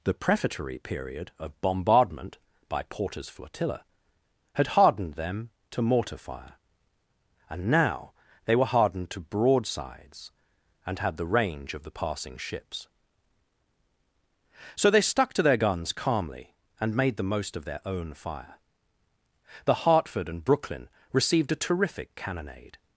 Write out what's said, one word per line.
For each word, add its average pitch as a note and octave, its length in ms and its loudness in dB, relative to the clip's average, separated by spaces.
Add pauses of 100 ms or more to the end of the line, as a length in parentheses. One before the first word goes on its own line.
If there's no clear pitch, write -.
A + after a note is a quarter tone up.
The F#2+ 120 0
prefatory C#2 640 -2
period C#2 580 -8
of D#2+ 240 -10
bombardment F#2 760 2 (280)
by C#2 220 -4
Porter's - 400 -8
flotilla - 520 -6 (720)
had - 180 2
hardened G#2 400 6
them F#2 380 -6 (180)
to - 140 -2
mortar A#2 340 0
fire; B1+ 360 -14 (960)
and F2 160 -4
now B2 460 0 (320)
they A#2 100 4
were B2+ 100 4
hardened F#2+ 460 2
to - 80 -8
broadsides G#2 1120 -2 (560)
and F#2+ 100 -4
had F#2 200 -2
the E2+ 100 -4
range E2+ 480 -2
of D2 80 -12
the - 80 -12
passing D2 460 -6
ships. - 500 -10 (1900)
So - 140 4
they G3+ 120 6
stuck - 320 2
to F3+ 100 2
their C#3 140 6
guns G2 380 0
calmly D#2+ 600 -2 (260)
and A2 140 0
made B2+ 220 2
the G2+ 80 -4
most G2+ 320 -2
of D2+ 80 -8
their D2 200 -8
own F2 300 -4
fire. C#2+ 400 -10 (1120)
The - 180 2
Hartford D#3+ 460 2
and E2 160 -8
Brooklyn D2 440 0 (220)
received C#3+ 400 2
a D#3 60 0
terrific - 580 -4
cannonade. C#2+ 640 -10 (180)